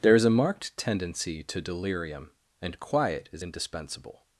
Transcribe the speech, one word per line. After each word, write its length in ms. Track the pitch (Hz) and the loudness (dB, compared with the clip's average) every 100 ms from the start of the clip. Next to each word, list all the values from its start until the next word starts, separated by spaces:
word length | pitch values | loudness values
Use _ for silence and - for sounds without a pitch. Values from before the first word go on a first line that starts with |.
There 140 | 110 | 8
is 100 | 110 | 8
a 60 | 117 | 8
marked 440 | 117 156 202 - - | 4 2 -2 -8 -6
tendency 640 | - 101 87 82 - 80 | -4 -2 -4 -6 -6 -8
to 180 | - 92 | -8 -8
delirium, 680 | 82 87 98 90 82 73 71 _ _ _ | -6 -4 -2 -4 -4 -8 -14 _ _ _
and 200 | - - | -10 -8
quiet 500 | - 147 131 78 - | -2 0 0 -2 -8
is 140 | 85 | -12
indispensable." 840 | 87 - - 80 78 - 58 - _ | -10 -8 -8 -8 -10 -14 -16 -20 _